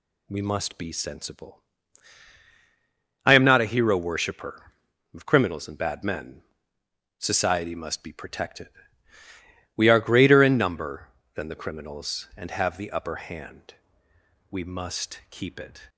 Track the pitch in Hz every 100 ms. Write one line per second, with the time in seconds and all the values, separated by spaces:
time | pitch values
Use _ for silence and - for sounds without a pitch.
0 | _ _ _ 101 101 101 - - 82 78
1 | - 73 - - - _ _ _ _ _
2 | _ - - _ _ _ _ _ _ _
3 | _ _ - 135 135 131 107 117 113 92
4 | 85 80 - - - - - _ _ _
5 | _ 90 - 143 104 78 - 76 82 76
6 | 101 85 64 69 _ _ _ _ _ _
7 | _ _ - 104 95 90 85 82 80 -
8 | 78 - 76 - 85 - - _ _ _
9 | _ - - - _ _ _ - 110 113
10 | 107 120 135 139 135 131 95 85 76 67
11 | - _ _ - 78 76 - 78 73 73
12 | 71 - - - 87 - 92 85 101 82
13 | - 78 - 82 69 - - _ _ _
14 | _ _ _ _ _ 98 87 92 90 -
15 | - - _ - 90 - - - -